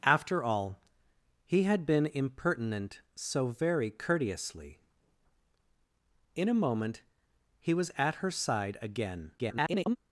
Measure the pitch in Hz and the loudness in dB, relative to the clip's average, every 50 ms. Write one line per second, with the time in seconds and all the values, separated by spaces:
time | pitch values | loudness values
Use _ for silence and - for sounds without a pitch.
0 | - 135 147 156 - - 185 175 123 117 110 104 98 98 98 - _ _ _ _ | 6 6 4 4 4 -2 -2 0 2 2 0 0 0 -4 -8 -12 _ _ _ _
1 | _ _ _ _ _ _ _ _ _ _ 170 190 190 196 208 196 156 151 156 151 | _ _ _ _ _ _ _ _ _ _ 2 2 4 4 2 2 2 2 4 4
2 | 151 151 - 139 135 131 131 - - 175 170 120 117 113 107 104 101 98 - - | 4 2 0 -2 -2 -2 -4 -2 0 0 0 0 -2 -2 -2 -2 -4 -6 -10 -16
3 | _ _ _ - - - - 147 131 123 117 - 160 170 175 151 117 107 - - | _ _ _ -12 -10 -2 0 0 0 0 0 0 0 2 2 2 0 -2 -4 -8
4 | - - 170 165 135 101 90 80 - - - 82 76 73 73 _ _ _ _ _ | 0 0 2 2 2 0 -2 -4 -8 -10 -10 -12 -16 -16 -18 _ _ _ _ _
5 | _ _ _ _ _ _ _ _ _ _ _ _ _ _ _ _ _ _ _ _ | _ _ _ _ _ _ _ _ _ _ _ _ _ _ _ _ _ _ _ _
6 | _ _ _ _ _ _ _ 160 180 226 240 226 190 131 117 110 110 110 113 - | _ _ _ _ _ _ _ -2 0 2 2 4 2 2 2 0 0 -2 -4 -8
7 | _ _ _ _ _ _ _ _ _ _ _ _ _ 165 165 175 180 170 - - | _ _ _ _ _ _ _ _ _ _ _ _ _ 0 2 2 0 -2 0 0
8 | 139 151 156 - - 185 175 - - - 120 107 101 98 101 - 117 107 101 117 | 0 0 0 -2 -4 -4 -2 -2 0 0 0 0 0 -4 -6 -6 -8 -6 -4 -2
9 | 110 95 90 87 80 78 _ - 123 110 107 117 147 165 - 196 175 214 240 _ | -2 -2 -4 -8 -10 -12 _ -4 -4 -4 0 0 0 0 0 0 0 0 -2 _
10 | _ _ | _ _